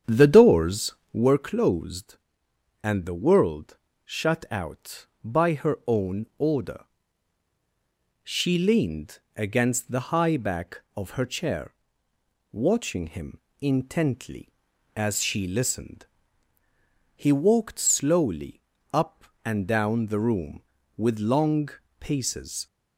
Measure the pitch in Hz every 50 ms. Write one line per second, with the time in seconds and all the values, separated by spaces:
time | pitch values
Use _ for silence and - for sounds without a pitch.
0 | _ - 113 113 143 147 147 220 240 220 113 82 80 85 98 110 - - - _
1 | _ _ - 107 117 131 139 143 - - - 233 226 151 95 82 78 85 85 92
2 | - _ - _ _ _ _ _ _ _ _ _ _ _ _ _ - 107 104 98
3 | 85 92 87 87 104 156 196 196 123 87 76 76 - - - _ _ _ _ _
4 | _ - - - - 160 165 165 - - 113 101 85 76 - _ _ - - -
5 | - _ _ _ - 110 117 156 170 175 160 135 - 156 139 - _ - 117 107
6 | 95 92 95 101 110 _ _ _ 143 156 156 131 95 - - - - _ _ _
7 | _ _ _ _ _ _ _ _ _ _ _ _ _ _ _ _ _ _ _ _
8 | _ _ _ _ _ - - - - 175 180 170 180 196 226 226 135 85 78 78
9 | 76 - - - _ _ _ - 107 98 107 123 120 123 123 - - - 123 131
10 | 131 - 170 165 170 165 160 139 104 101 90 85 87 _ - - _ _ _ 107
11 | 95 - - - 127 120 - - - 151 98 76 67 - _ _ _ _ _ _
12 | _ _ _ _ _ _ _ _ _ _ - 101 120 170 220 240 - - - 92
13 | 82 - - 90 78 67 - - _ _ _ _ 139 143 135 131 131 - - 170
14 | 160 143 120 - - - 67 - - _ _ _ _ _ _ _ _ _ _ 110
15 | 107 107 104 - - - - 107 95 90 92 117 110 - - - 69 - - -
16 | - _ _ _ _ _ _ _ _ _ _ _ _ _ _ _ _ _ _ _
17 | _ _ _ _ - 147 143 139 151 208 226 233 214 - - - - - - -
18 | - 143 170 180 156 110 85 73 71 - - _ _ _ _ _ _ _ - 151
19 | 160 - _ _ - _ _ _ _ 113 110 104 95 87 113 110 107 104 113 117
20 | 113 101 107 104 107 120 113 95 78 73 78 82 _ _ _ _ _ _ _ -
21 | 104 120 113 110 104 110 127 147 156 151 151 151 147 143 - - _ _ _ _
22 | - - 151 135 120 - - - 69 69 - - - _ _ _ _ _ _